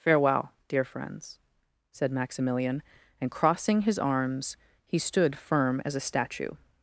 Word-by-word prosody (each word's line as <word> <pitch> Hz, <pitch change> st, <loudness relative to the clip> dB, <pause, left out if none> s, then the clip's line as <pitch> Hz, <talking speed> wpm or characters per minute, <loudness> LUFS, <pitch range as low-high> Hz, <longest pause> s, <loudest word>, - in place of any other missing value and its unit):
"Farewell, 145 Hz, -4 st, +5 dB, 0.2 s
dear 135 Hz, -2 st, +2 dB
friends," 130 Hz, -, -11 dB, 0.5 s
said 135 Hz, -, -1 dB
Maximilian, 130 Hz, 0 st, -1 dB, 0.4 s
and 130 Hz, -, -1 dB
crossing 175 Hz, -, +3 dB
his 215 Hz, 0 st, +2 dB
arms, 130 Hz, -1 st, 0 dB, 0.3 s
he 170 Hz, -, -1 dB
stood 165 Hz, -3 st, +2 dB
firm 135 Hz, -4 st, +1 dB
as 145 Hz, -1 st, -4 dB
a -, -, -1 dB
statue. -, -, -2 dB
135 Hz, 130 wpm, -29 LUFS, 130-155 Hz, 0.5 s, Farewell